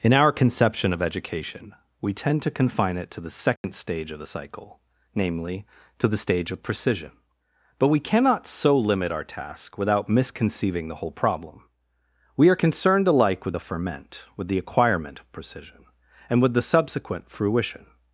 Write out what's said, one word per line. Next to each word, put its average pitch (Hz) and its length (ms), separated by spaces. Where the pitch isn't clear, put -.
In 117 100
our 147 180
conception - 640
of 82 80
education - 720
we 101 140
tend - 260
to - 160
confine 101 400
it 90 140
to - 100
the 82 80
second - 460
stage 80 340
of 78 80
the 76 80
cycle; - 560
namely, 90 520
to - 100
the 107 80
stage 90 380
of 90 100
precision. 87 480
But 135 80
we 147 120
cannot 240 460
so 143 320
limit 98 340
our 78 120
task - 520
without 101 320
misconceiving 104 800
the 78 140
whole 82 80
problem. 82 540
We 147 120
are 180 80
concerned 185 520
alike 113 360
with 87 120
the 85 80
ferment, 82 640
with 90 140
the 95 100
acquirement 90 600
of - 100
precision, - 540
and 123 140
with 123 120
the 120 60
subsequent - 680
fruition. 107 560